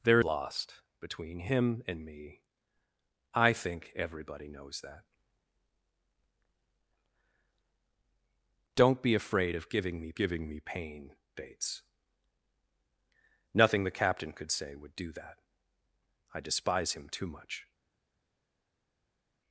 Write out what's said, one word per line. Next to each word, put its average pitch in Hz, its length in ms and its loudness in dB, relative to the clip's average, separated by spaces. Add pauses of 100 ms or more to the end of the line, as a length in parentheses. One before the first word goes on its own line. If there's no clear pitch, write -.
There 117 200 8
lost - 580 -4 (180)
between 85 400 -10
him 120 460 2
and 82 180 -6
me. 76 380 -14 (920)
I 117 200 6
think 87 420 -6
everybody 76 520 -6
knows 69 340 -12
that. 71 220 -16 (3750)
Don't 131 280 8
be 120 120 4
afraid 92 420 2
of 82 160 -6
giving 90 320 -2
me 80 140 -10
giving 85 340 -2
me 76 120 -10
pain, 76 560 -10 (180)
Bates. - 480 -10 (1700)
Nothing 107 320 6
the 92 60 0
Captain 90 420 0
could 78 200 -8
say 71 240 -6
would 73 180 -18
do 85 180 -8
that. - 260 -14 (920)
I 80 80 -6
despise 85 520 -2
him 71 160 -10
too - 180 -6
much." - 400 -12 (1800)